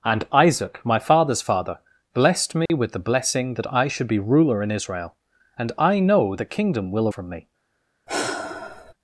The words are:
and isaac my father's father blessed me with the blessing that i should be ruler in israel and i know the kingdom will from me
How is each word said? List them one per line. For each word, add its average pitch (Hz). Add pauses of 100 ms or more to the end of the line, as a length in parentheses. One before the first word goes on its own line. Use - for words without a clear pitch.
and 110
isaac 143
my 113
father's 151
father 90 (360)
blessed 151
me 165
with 120
the -
blessing 127
that 113
i 131
should 135
be 110
ruler 117
in 104
israel 90 (420)
and 117
i 190
know 185
the 107
kingdom 127
will 110
from 92
me 85 (1600)